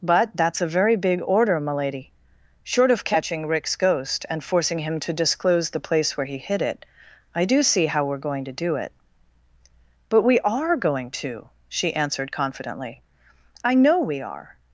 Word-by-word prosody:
"But 175 +6 +3
that's 165 +1 0
a 175 - +1
very 190 +7 +3
big 180 -3 0
order, 195 -3 +3
m'lady. 145 -2 -4 0.5
Short 255 +1 +3
of 245 -5 +3
catching 160 0 -1
Rick's 160 0 -1
ghost 160 -8 0
and 160 -2 -5
forcing 170 0 0
him 155 +1 -4
to 170 - -3
disclose 170 +1 +2
the 160 - -5
place 155 -2 0
where 140 - -2
he 135 0 -8
hid 200 +9 -2
it, - - -5 0.5
I 170 - +2
do 265 +9 +4
see 190 - +4
how 150 -2 0
we're 140 0 -3
going 140 -1 -5
to 135 - -9
do 165 +4 -2
it." - - -7 1.1
"But 220 0 +5
we 245 0 +5
are 305 +11 0
going 130 -4 -2
to," 125 -6 -9 0.2
she - - -1
answered 145 -2 -2
confidently. 135 -2 -6 0.6
"I 245 +1 +2
know 290 +7 +6
we 145 - -3
are!" - - -12
165 Hz, 180 wpm, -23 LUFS, 145-200 Hz, 1.1 s, know